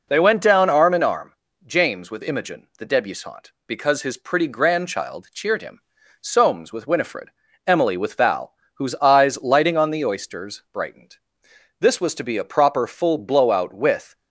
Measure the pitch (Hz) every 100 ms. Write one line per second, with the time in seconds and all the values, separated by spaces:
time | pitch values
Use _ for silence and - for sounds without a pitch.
0 | _ 147 185 220 208 190 185 151 170 175
1 | 131 82 71 _ _ _ 143 170 160 95
2 | 87 107 - 135 98 - _ _ 110 135
3 | 101 92 - - - _ _ 113 147 143
4 | 139 117 - 180 160 113 156 175 180 -
5 | 64 73 _ - 208 220 - - _ _
6 | _ _ - 233 214 92 80 113 120 165
7 | 117 - - _ _ _ - 175 117 92
8 | 104 - 120 71 64 _ _ _ 135 139
9 | 139 139 139 120 127 139 160 165 156 156
10 | 127 98 - 90 101 - _ 104 78 64
11 | 60 _ _ _ _ _ _ _ 220 -
12 | 170 - 123 107 92 - 143 139 117 -
13 | 170 156 101 139 123 95 90 98 139 95
14 | - _ _